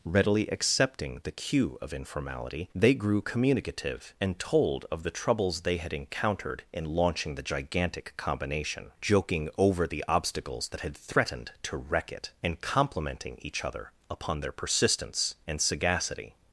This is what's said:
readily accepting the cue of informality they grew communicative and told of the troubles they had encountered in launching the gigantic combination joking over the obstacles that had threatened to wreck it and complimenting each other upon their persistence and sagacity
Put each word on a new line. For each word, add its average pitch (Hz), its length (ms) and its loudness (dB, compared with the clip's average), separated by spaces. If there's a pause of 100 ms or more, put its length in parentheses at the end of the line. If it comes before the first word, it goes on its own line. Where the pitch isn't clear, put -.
readily 101 440 4
accepting 78 720 0
the - 100 -4
cue 104 480 0
of 76 140 -8
informality 67 800 -8
they 110 220 8
grew 104 260 2
communicative 117 1000 -2
and 95 200 0
told 92 520 2
of 82 120 -4
the 82 80 -2
troubles 95 500 0
they 90 160 0
had 82 160 -6
encountered 73 720 -4 (100)
in 82 120 -4
launching 80 500 2
the 67 80 -8
gigantic 76 760 -2
combination 71 720 -4 (100)
joking 92 480 2 (120)
over 95 260 6
the 80 220 -6
obstacles 82 600 0
that - 120 -8
had 73 160 -6
threatened - 540 -2 (100)
to - 160 -6
wreck 71 340 0
it - 200 -10 (100)
and 85 200 -2
complimenting 71 800 0
each - 240 -6
other 60 260 -8 (180)
upon - 300 -4
their 67 140 -6
persistence - 840 0 (100)
and 78 140 -4
sagacity 85 720 0 (200)